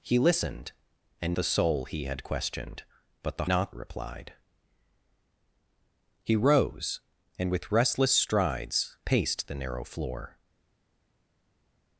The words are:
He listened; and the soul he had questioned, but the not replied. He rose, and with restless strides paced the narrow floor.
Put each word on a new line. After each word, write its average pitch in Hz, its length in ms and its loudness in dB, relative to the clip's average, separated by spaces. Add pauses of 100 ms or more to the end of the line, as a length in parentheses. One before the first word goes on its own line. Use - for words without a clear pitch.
He - 160 2
listened; 101 540 2 (500)
and 87 140 0
the 87 80 0
soul 80 420 2
he 73 200 -4
had 67 180 -4
questioned, - 600 -6 (380)
but 78 160 -4
the 80 100 -2
not 92 260 0
replied. 58 600 -10 (1900)
He 110 140 2
rose, 113 640 2 (380)
and 92 120 0
with 87 200 -2
restless 127 400 4
strides - 920 0
paced - 420 0
the 73 80 -8
narrow 62 300 -4
floor. 62 560 -8 (1600)